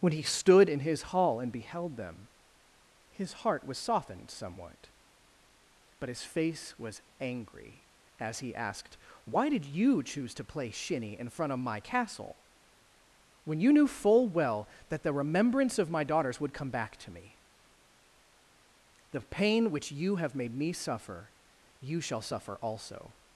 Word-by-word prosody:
When 180 -4 +4
he 155 0 -4
stood 190 +8 +9
in 145 - -1
his 155 +1 -1
hall 180 -10 +2
and 125 -1 -4
beheld 170 +7 -8
them, 95 -2 -12 0.8
his - - -8
heart - - -1
was - - -7
softened - - -3
somewhat; 90 -2 -14 1.1
but 140 - -7
his 120 -2 -8
face 165 -1 -3
was 110 -3 -11 0.2
angry 125 -5 -9 0.3
as - - -5
he - - -9
asked: - - -7 0.3
'Why 265 - +2
did 275 - +1
you 225 - +3
choose 140 - -8
to - - -10
play 135 -8 -7
shinny 105 -1 -5
in 120 0 -8
front 150 +2 -3
of 130 - -3
my 120 -4 -4
castle 245 - -4 1.0
when 155 0 -3
you 255 +6 +8
knew 295 0 +9
full 235 -1 +5
well 155 - 0 0.2
that 155 - -5
the 160 -4 0
remembrance 215 - +3
of 190 -6 +1
my 160 -2 +1
daughters 155 -5 +1
would 145 -1 -3
come 140 -4 -8
back 115 -4 -4
to - - -16
me? - - -19 1.7
The - - -5
pain 220 +3 +3
which 145 -1 -4
you 175 +8 -1
have 155 -7 -2
made 120 -4 -5
me 155 +6 -2
suffer - - -7 0.5
you 160 +6 -5
shall 110 -6 -4
suffer 100 0 -7
also. 110 -1 -9
150 Hz, 160 wpm, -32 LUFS, 120-185 Hz, 1.7 s, stood